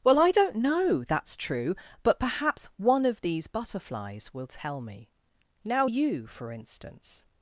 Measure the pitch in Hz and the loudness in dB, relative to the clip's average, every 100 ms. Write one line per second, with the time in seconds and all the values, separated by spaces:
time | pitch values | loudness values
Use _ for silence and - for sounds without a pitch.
0 | 247 277 349 381 392 214 262 330 370 160 | 6 6 6 6 4 2 2 2 2 0
1 | - 156 - - - 127 123 190 - - | 0 -2 -2 -8 -4 -4 -2 -6 -10 0
2 | - - 247 - 302 - - - 214 269 | 2 2 0 0 -2 -2 -10 0 2 4
3 | 262 226 170 165 - 226 226 196 - 113 | 2 0 -4 -4 -4 -6 -6 -8 -8 -8
4 | 101 104 - 131 127 - 151 143 117 101 | -8 -8 -8 -8 -12 -8 -8 -8 -10 -14
5 | 113 _ _ _ _ _ 208 254 269 233 | -20 _ _ _ _ _ -4 0 2 2
6 | 294 156 110 - 117 117 107 - - - | 0 0 -8 -12 -10 -10 -10 -12 -12 -14
7 | - - _ _ | -12 -12 _ _